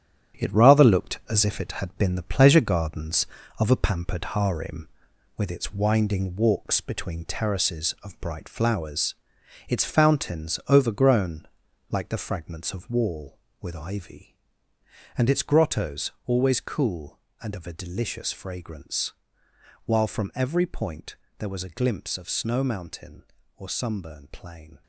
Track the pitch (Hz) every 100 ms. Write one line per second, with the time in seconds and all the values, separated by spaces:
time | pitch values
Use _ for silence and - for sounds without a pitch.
0 | _ _ _ - 110 101 120 143 131 92
1 | - - - 104 104 - 87 - 92 -
2 | 95 90 - - 139 156 113 87 80 80
3 | 78 - - - - - 107 127 - 87
4 | 85 85 - 104 101 82 - 78 76 -
5 | _ _ _ - 95 87 - 98 104 110
6 | 104 95 95 90 113 101 - - - 117
7 | - 82 80 - 110 98 - 80 78 -
8 | 101 - 85 78 76 - 113 104 78 73
9 | - - _ _ _ - - 120 - -
10 | 156 151 - 82 80 - - 139 120 104
11 | 135 117 90 78 - _ _ _ _ 101
12 | 95 107 - 95 - 80 - 92 - 120
13 | 110 80 71 _ _ _ 87 80 78 101
14 | - - - _ _ _ _ _ _ -
15 | - - 120 135 - 151 160 - 82 71
16 | - _ - 123 131 131 - - 127 85
17 | 71 _ _ _ 110 95 87 80 87 92
18 | 117 - - - 95 92 85 78 - -
19 | - _ _ _ _ _ - _ - 110
20 | 110 - 98 127 131 170 180 - 95 78
21 | - - _ _ 104 95 87 - 123 92
22 | - - 85 - 110 123 135 101 85 -
23 | 78 - _ _ _ _ 98 - 120 107
24 | 85 76 71 - 90 85 78 -